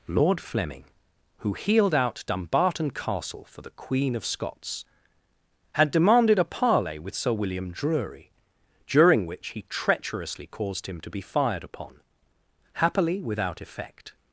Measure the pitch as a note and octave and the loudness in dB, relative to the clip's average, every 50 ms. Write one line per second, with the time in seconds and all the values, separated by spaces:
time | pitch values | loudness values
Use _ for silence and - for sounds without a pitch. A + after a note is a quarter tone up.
0 | _ - F2 F#2 D3 F3 F#3+ E3+ - - - A2+ F2+ D2+ C2+ C2 - _ _ _ | _ 0 2 2 4 4 2 -2 -4 -4 -2 -2 -2 -2 -6 -12 -18 _ _ _
1 | _ _ _ _ _ _ _ _ - G#2+ F#2 - - G3+ G#3+ A3+ G#3 F#3+ D#3 C#3 | _ _ _ _ _ _ _ _ -4 -4 -4 -2 -2 2 2 4 4 4 2 2
2 | B2+ A#2+ - - - - G2 F#2 F2+ E2+ - C#3+ F3 F#3 D#3+ - D#3+ C#3+ C3+ - | 2 0 -2 -6 -6 -4 -4 -4 -2 0 2 2 2 2 0 -2 -4 -4 -4 -4
3 | - - G#2 F2+ - - - C2+ - - - - - - _ - - - C3 C3 | -4 -2 -4 -4 -4 -8 -12 -12 -16 -16 -18 -16 -16 -16 _ -16 -6 -2 0 0
4 | C#3 C3+ A#2+ A2+ - - - - G#2+ - - _ - - - - - _ _ _ | 2 0 -2 -2 -4 -6 -6 -4 -6 -6 -6 _ -12 -10 -10 -10 -12 _ _ _
5 | _ _ _ _ _ _ _ _ _ _ _ _ _ _ - - D#3 D3 C3+ E3 | _ _ _ _ _ _ _ _ _ _ _ _ _ _ 2 2 2 4 4 4
6 | E3 G3 A3+ B3 A#3 A3 G#3+ F3 F3 - - - B3+ B3 G3+ C3+ F#2+ D#2+ D2+ D#2 | 6 6 6 6 6 6 4 4 2 -2 -2 -2 2 2 2 2 2 -2 -6 -8
7 | D#2+ F#2+ - - - B2+ A2+ G#2 G#2 F#2+ F#2 F#2 F#2+ F2+ E2+ - C#3 D3+ E3 C#3 | -10 -8 -8 -4 -2 -2 0 0 -2 -2 -2 -2 -4 -6 -6 -4 -2 -2 0 -2
8 | G#2+ C#2 C#2 C#2 - _ _ _ _ _ _ _ _ _ _ _ _ - - C#3+ | -2 -4 -10 -14 -18 _ _ _ _ _ _ _ _ _ _ _ _ 2 6 8
9 | E3 F3+ E3 A2+ F#2 E2 E2+ - - - - A2+ - _ - - - - F#3+ - | 8 8 8 6 2 -2 -6 -8 -10 -10 -10 -10 -10 _ -8 -2 2 2 2 2
10 | - - - G2 E2+ - - - D#2 - - - G#2+ G2 F#2+ - - - F2+ E2 | 0 -8 -6 -6 -6 -6 -8 -10 -12 -14 -6 -4 -4 -4 -4 -6 -8 -8 -10 -8
11 | - - - G2+ - - - D3 C#3+ B2 G2 E2+ D#2 D2 - - D#2 D2 - - | -10 -8 -8 -8 -8 -2 0 0 2 2 0 -2 -6 -10 -12 -12 -12 -14 -14 -20
12 | _ _ _ _ _ _ _ _ _ _ _ _ _ _ _ - D#3+ E3+ - G3+ | _ _ _ _ _ _ _ _ _ _ _ _ _ _ _ 0 0 2 2 2
13 | E3+ E3 F3+ - D3+ A#2+ G#2 G2+ F#2+ F#2 E2 - - - - - E2 - _ - | 0 0 -2 -2 -4 -4 -2 -2 -2 -4 -4 -8 -14 -12 -10 -12 -12 -12 _ -20
14 | - - _ _ _ _ | -20 -20 _ _ _ _